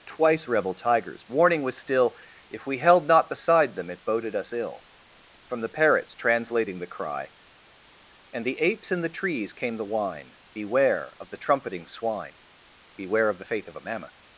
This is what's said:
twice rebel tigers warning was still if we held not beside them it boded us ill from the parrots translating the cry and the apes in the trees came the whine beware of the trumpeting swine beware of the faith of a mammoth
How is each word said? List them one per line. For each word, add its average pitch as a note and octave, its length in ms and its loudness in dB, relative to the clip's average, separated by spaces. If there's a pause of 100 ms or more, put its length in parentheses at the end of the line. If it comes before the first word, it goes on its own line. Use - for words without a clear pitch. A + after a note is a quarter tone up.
twice D#3+ 420 2
rebel G2+ 260 0
tigers A2 560 -2
warning D#3 340 4
was B2+ 140 -4
still B2+ 380 2 (340)
if - 180 -12
we C3+ 120 -4
held E3+ 280 6
not D#3+ 220 6
beside D3 460 2
them F2 140 -6
it F2+ 160 -12
boded A2+ 300 -2
us F#2+ 160 -4
ill A2+ 340 -6 (600)
from A#2+ 160 -6
the A2+ 80 -4
parrots D3+ 460 2
translating A#2 640 0
the F2 80 -6
cry C#2+ 420 -8 (1040)
and A#2 140 -6
the C3 140 -4
apes F#3+ 320 -2
in F3 100 0
the E3 80 -2
trees D3 420 -4
came A#2 240 -6
the G#2 160 -6
whine F#2 460 -6 (160)
beware G#2 680 0
of F#2+ 100 -14
the G2+ 80 -12
trumpeting F#2 500 -2
swine G2 500 -6 (580)
beware G#2+ 320 0
of F#2+ 100 -2
the F#2+ 140 -10
faith G#2+ 180 -6
of D#2+ 80 -16
a D#2 40 -12
mammoth G#2+ 420 -12 (160)